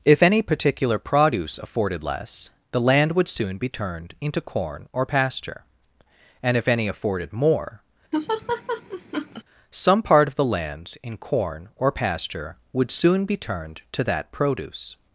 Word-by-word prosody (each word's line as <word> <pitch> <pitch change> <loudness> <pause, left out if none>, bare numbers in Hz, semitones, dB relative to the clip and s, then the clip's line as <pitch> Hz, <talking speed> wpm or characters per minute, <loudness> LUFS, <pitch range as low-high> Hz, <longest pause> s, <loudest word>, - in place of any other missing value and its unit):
If 150 +3 +8
any 210 +6 +7
particular 145 - +1
produce 140 - +3
afforded - - -3
less, - - -5 0.2
the 125 - 0
land 140 +5 +5
would 180 +1 +2
soon 100 - -1
be 125 - -3
turned 85 -7 -8
into 150 0 -3
corn - - -7
or 130 +1 -1
pasture; 130 -1 -1 0.7
and 125 -1 +2
if 120 - -2
any 115 -3 +3
afforded 95 -3 -4
more, 120 -3 0 1.9
some 195 +5 +5
part 150 -5 +7
of 135 - -10
the 145 - +2
lands 85 - -4
in 115 -3 -9
corn 90 0 -4
or 135 +2 +2
pasture - - -4 0.2
would 130 0 +1
soon 185 +3 +6
be 205 0 -2
turned 80 -8 -8
to - - -1
that - - -2
produce. 140 -3 -3
130 Hz, 145 wpm, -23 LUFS, 100-150 Hz, 1.9 s, If